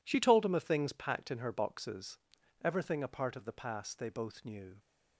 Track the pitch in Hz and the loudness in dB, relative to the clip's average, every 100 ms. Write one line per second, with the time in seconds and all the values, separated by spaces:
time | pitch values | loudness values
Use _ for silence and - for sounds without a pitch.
0 | - 269 247 226 208 175 - 151 143 - | 0 2 8 8 8 0 2 2 2 -2
1 | - 127 - 120 120 107 104 - - 95 | -4 -4 -4 -4 -4 0 -2 -2 -10 -8
2 | 98 - _ _ _ _ 165 180 - 151 | -12 -16 _ _ _ _ -2 -2 -2 -2
3 | 135 - 131 123 107 - 123 107 98 - | -2 -2 -4 -4 -12 -8 -6 -6 -8 -8
4 | 117 120 110 - 120 107 95 101 _ _ | -8 -4 -6 -8 -12 -12 -12 -18 _ _
5 | _ | _